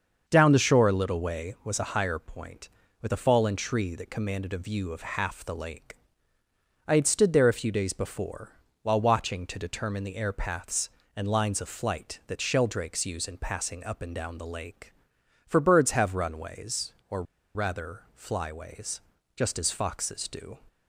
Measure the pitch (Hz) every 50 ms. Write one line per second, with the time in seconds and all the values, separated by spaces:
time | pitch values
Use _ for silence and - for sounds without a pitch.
0 | _ _ _ _ _ _ - 160 156 151 139 127 - - 143 123 113 101 98 95
1 | 95 92 90 85 85 87 85 80 82 90 110 _ _ 107 98 - 92 - - 107
2 | 98 92 82 80 _ - - 87 82 87 90 - - - _ _ _ _ _ _
3 | - 107 - - - 131 123 117 110 107 101 92 - - - 117 101 87 85 -
4 | 92 _ - 117 107 101 95 95 98 95 95 90 87 101 107 104 95 87 82 -
5 | - - - - 101 90 - - - - 87 82 80 82 76 - _ _ - _
6 | _ _ _ _ _ _ _ _ _ _ _ _ _ _ _ _ _ - 156 156
7 | 147 - - - 214 185 156 147 131 120 110 - - 113 101 104 98 95 - -
8 | 98 - - - 95 82 - - - - _ _ _ _ _ _ _ 107 110 110
9 | 107 117 113 107 - - 101 90 90 - - - - 85 - - 113 107 101 98
10 | 98 98 90 101 110 101 95 - - 98 87 87 - - - - - - _ _
11 | _ _ _ 107 101 101 107 110 107 104 98 - - - - - - 113 90 80
12 | - - - - _ - 95 - - - - 131 123 110 - 104 85 80 - -
13 | - 98 85 82 - - 87 - - - 98 87 - - - 87 - 107 107 _
14 | - 85 85 85 82 82 85 82 82 82 85 85 82 87 - _ - - _ _
15 | _ _ _ _ _ _ _ _ _ _ - 160 147 185 180 165 139 - - 127
16 | 107 95 92 92 87 80 80 78 82 85 87 - 98 110 - - - - _ _
17 | _ _ 104 95 87 _ _ _ _ _ _ 101 104 95 90 - 80 82 90 -
18 | _ _ _ _ - - 113 92 82 78 78 80 80 - - - 107 - - -
19 | _ _ _ _ _ _ _ - 127 - - - - - - - 107 92 - -
20 | - - - - - - - - - - - - _ - _ _ _